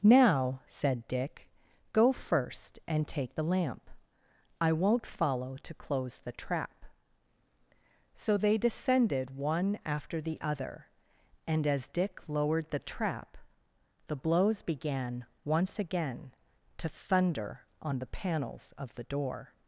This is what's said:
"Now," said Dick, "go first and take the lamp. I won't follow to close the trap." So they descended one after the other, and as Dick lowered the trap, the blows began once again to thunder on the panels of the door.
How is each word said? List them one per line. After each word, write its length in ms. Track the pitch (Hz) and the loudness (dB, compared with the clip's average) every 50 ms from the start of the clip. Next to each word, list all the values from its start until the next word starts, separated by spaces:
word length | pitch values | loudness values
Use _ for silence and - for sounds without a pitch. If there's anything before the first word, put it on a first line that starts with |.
| - | 10
"Now," 580 | 208 240 269 262 214 156 135 131 127 135 131 - | 10 10 10 8 8 6 4 2 0 -2 -6 -10
said 400 | - - - - 139 131 120 - | -10 -6 0 0 0 0 0 -2
Dick, 420 | - 131 127 131 143 - - - _ _ _ _ _ _ _ _ _ - | -4 -4 -4 -4 -4 -8 -16 -20 _ _ _ _ _ _ _ _ _ 2
"go 180 | 220 226 262 | 4 4 4
first 680 | 262 - - - 180 151 127 - - - - - - - _ | 4 0 -2 0 0 0 0 -2 -8 -12 -12 -14 -16 -16 _
and 200 | - 156 156 151 | -2 -2 -2 -2
take 280 | - - - 131 120 _ | -2 -2 -4 -4 -4 _
the 100 | - 151 | -4 -2
lamp. 460 | 165 185 190 175 135 - - _ - - - _ _ _ _ _ _ _ _ _ _ _ _ | 0 0 0 0 -2 -4 -8 _ -18 -18 -18 _ _ _ _ _ _ _ _ _ _ _ _
I 100 | 165 160 | 2 2
won't 340 | 160 160 180 202 226 247 - | 2 4 4 4 2 2 0
follow 520 | - - - 170 143 135 123 127 131 135 | -8 -2 0 0 2 2 0 -2 -6 -8
to 160 | 131 - - 160 | -10 -10 -12 -12
close 460 | _ - - 147 131 127 127 - - | _ -4 -2 -2 0 0 -4 -8 -8
the 120 | - 127 | -10 -10
trap." 540 | - - - - 180 160 - - _ _ - - - _ _ _ _ _ _ _ _ _ _ _ _ _ _ _ _ _ _ _ _ _ _ _ _ | -10 -10 -6 -4 -4 -4 -4 -6 _ _ -20 -20 -20 _ _ _ _ _ _ _ _ _ _ _ _ _ _ _ _ _ _ _ _ _ _ _ _
So 220 | - - - 208 | -6 0 0 2
they 200 | 196 202 208 214 | 4 4 2 2
descended 760 | 214 214 233 - - - - 254 262 240 196 143 131 135 139 135 | 4 2 2 0 2 2 4 4 4 4 4 2 -2 -2 -4 -6
one 440 | 135 139 147 160 170 185 196 208 - _ | -4 -2 0 0 0 0 0 -2 -2 _
after 360 | 151 147 151 - - - 160 | -4 -4 -4 -4 -4 -6 -4
the 180 | 151 160 160 - | -2 -4 -6 -4
other, 460 | - 151 151 - 139 - - - - _ _ _ _ _ _ _ _ _ - _ _ | -2 -4 -2 -2 -4 -8 -8 -12 -18 _ _ _ _ _ _ _ _ _ -20 _ _
and 180 | - 160 156 147 | 0 0 2 2
as 240 | 147 143 139 127 - | 2 0 0 -2 -2
Dick 380 | - 175 185 202 - - - | 0 0 -2 -2 -4 -12 -10
lowered 440 | - 147 147 147 147 160 165 156 - | -4 -2 0 0 2 0 0 -2 -2
the 80 | - 143 | -6 -6
trap, 580 | _ - - - 226 196 131 - - _ - - - - _ _ _ _ _ _ _ _ _ _ _ | _ -8 -6 -2 -2 -2 -2 -4 -10 _ -18 -20 -20 -20 _ _ _ _ _ _ _ _ _ _ _
the 80 | - 151 | -8 -8
blows 460 | 131 - 160 165 175 190 214 220 - | -2 0 2 4 4 4 2 2 0
began 640 | - - 156 131 - 151 139 135 127 123 123 123 123 _ _ _ _ | -2 -4 -4 -2 -2 -2 -2 -2 -2 -4 -4 -6 -8 _ _ _ _
once 340 | 147 151 160 185 - - - | 0 2 2 2 0 -2 -4
again 540 | 196 - - 175 160 139 120 123 - 127 _ _ _ _ _ _ _ _ _ | -4 -2 -2 -2 -2 -2 -4 -8 -12 -16 _ _ _ _ _ _ _ _ _
to 120 | - - 160 | -6 -6 -6
thunder 720 | - - - - 190 185 185 180 160 113 104 104 - - - _ _ _ | -6 -8 -2 2 4 4 4 2 0 -2 -4 -6 -8 -12 -18 _ _ _
on 180 | - 156 135 127 | -6 -4 -4 -4
the 60 | 127 | -4
panels 680 | - - - - 185 165 156 135 - - 113 - - - | -6 -8 -4 -2 -2 0 0 -2 -4 -6 -10 -14 -16 -10
of 180 | - 143 123 - | -10 -10 -10 -8
the 80 | - - | -12 -8
door. 500 | _ 143 143 143 131 131 113 123 - _ _ _ | _ -4 -4 -2 -4 -6 -8 -12 -16 _ _ _